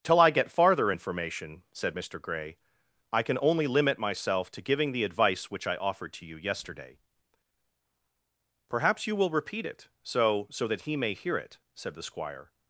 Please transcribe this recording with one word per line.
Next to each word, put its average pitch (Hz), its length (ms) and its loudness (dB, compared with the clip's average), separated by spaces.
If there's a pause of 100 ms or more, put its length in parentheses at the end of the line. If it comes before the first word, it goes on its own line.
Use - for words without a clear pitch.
"Till 170 160 6
I 165 120 10
get 135 200 0
farther 170 400 6
information," 85 720 -6 (100)
said 87 240 -4
Mister 87 240 -8
Grey, 78 380 -8 (540)
"I 113 120 2
can 127 180 0
only 156 240 4
limit 139 320 2
myself 98 540 -2
to 104 100 -14
giving 139 300 0
the 123 120 -2
advice 98 460 2
which 95 160 -8
I 90 120 0
offered 95 360 -6
to - 120 -16
you 80 120 -12
yesterday." 78 640 -8 (1700)
"Perhaps 156 380 0
you 214 80 -4
will 190 160 0
repeat 160 340 -4
it, - 240 -12 (160)
so 107 460 2
so - 180 -2
that 107 140 -2
he 151 160 -4
may 113 160 -2
hear 165 240 -4
it," - 220 -10 (140)
said 85 200 -10
the 80 80 -14
squire. 73 500 -10 (180)